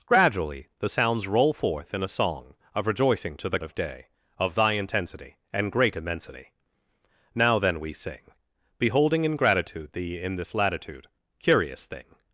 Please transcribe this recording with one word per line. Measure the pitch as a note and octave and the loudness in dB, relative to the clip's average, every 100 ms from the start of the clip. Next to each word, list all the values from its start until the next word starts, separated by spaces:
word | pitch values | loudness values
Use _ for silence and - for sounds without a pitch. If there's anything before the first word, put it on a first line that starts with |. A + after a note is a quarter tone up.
"Gradually | _ A#3 F3 G2 D#2 C#2 - _ | _ 6 6 2 -4 -6 -14 _
the | G#2+ | -2
sounds | - A#2 A#2 G2 | 2 2 2 2
roll | G#2+ D3 | 4 4
forth | D3 G#2+ D#2+ - | 2 -2 -2 -4
in | G2 | -4
a | F#2+ | -2
song" | - G2 C#2+ B1+ - _ | 0 0 0 -12 -20 _
of | G#2 G2+ | -2 -2
rejoicing | A2 C3+ A2 E2+ D2+ | 2 2 2 -2 -6
to | F#2+ | -4
the | F2+ | -4
Of | D#2+ | -4
Day: | - D#2+ B1+ - _ _ _ | -6 -6 -8 -20 _ _ _
"Of | F#2 | 0
thy | F#2 G#2+ | 2 2
intensity | G#2 G2 G#2+ F2 - - _ _ | 2 -2 -2 -4 -10 -18 _ _
And | G2+ G2+ | -4 -2
great | A#2+ A#2+ F#2 | 2 0 0
immensity | E2 E2 - C2 - _ _ _ _ _ _ _ _ | -6 -6 -8 -14 -20 _ _ _ _ _ _ _ _
Now | A#2 A#2+ A2 | 2 4 4
then | F#2+ D#2+ | 2 0
we | D#2 | -6
sing; | - F2+ C2+ _ _ _ _ _ _ | -6 -8 -10 _ _ _ _ _ _
Beholding | A#2+ B2+ D3+ D#3+ | 0 2 2 2
in | D#3+ D3+ | -2 2
gratitude | B2 F#2 E2+ E2 D2+ | 2 2 -2 -10 -10
Thee | - F2 E2+ | -8 -6 -6
in | F#2 F#2 | -6 -4
this | E2+ | -4
latitude, | G#2+ G2+ E2+ - C#2 - _ _ _ | 0 0 -2 -10 -16 -20 _ _ _
Curious | - C#3 D2+ C2 - | 2 2 2 -8 -10
thing." | C2+ - _ _ | -12 -16 _ _